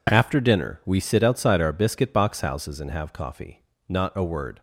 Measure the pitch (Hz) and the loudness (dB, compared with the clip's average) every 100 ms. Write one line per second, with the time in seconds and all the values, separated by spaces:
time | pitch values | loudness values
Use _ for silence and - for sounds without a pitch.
0 | - 107 - 147 123 98 64 - - 95 | 4 2 4 0 2 2 0 -8 -2 -2
1 | - 110 113 127 123 92 80 76 107 - | 2 2 2 2 2 2 2 0 -2 0
2 | 127 104 104 - 80 69 - 73 71 80 | 0 2 0 -2 -6 -6 -8 -10 -8 -8
3 | 76 - 69 - - - _ _ - 92 | -8 -8 -10 -10 -16 -18 _ _ -4 -2
4 | 92 98 87 80 64 50 | -2 -2 -4 -4 -6 -10